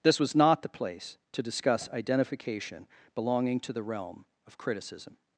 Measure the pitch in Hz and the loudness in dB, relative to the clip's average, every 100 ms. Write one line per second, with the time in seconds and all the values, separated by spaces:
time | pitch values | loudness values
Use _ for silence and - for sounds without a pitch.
0 | 160 - 139 151 151 160 - - 104 87 | 6 4 2 6 6 6 0 -8 -8 -8
1 | - - _ - 117 - 135 113 - 123 | -14 -18 _ -8 -6 -2 2 0 -2 -6
2 | 110 131 131 139 - 107 - 80 - - | 0 0 0 -4 -6 -8 -8 -12 -18 -20
3 | _ - 113 123 123 123 - 117 107 107 | _ -4 0 0 2 -2 -4 -6 -6 -6
4 | 90 87 - _ - - - 101 - 87 | -8 -14 -20 _ -20 -8 -6 -4 -8 -14
5 | - - _ | -16 -20 _